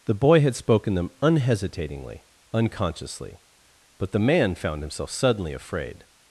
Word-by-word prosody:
The 115 - 0
boy 155 +10 +7
had 140 -5 +3
spoken 110 -5 +1
them 90 0 -3
unhesitatingly, 100 - -1 0.3
unconsciously; 115 -1 -4 0.6
but 95 - -5
the 110 - 0
man 120 - +3
found 75 -2 -5
himself 75 -2 -8
suddenly 105 - 0
afraid. 65 - -9
105 Hz, 135 wpm, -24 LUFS, 85-130 Hz, 0.6 s, boy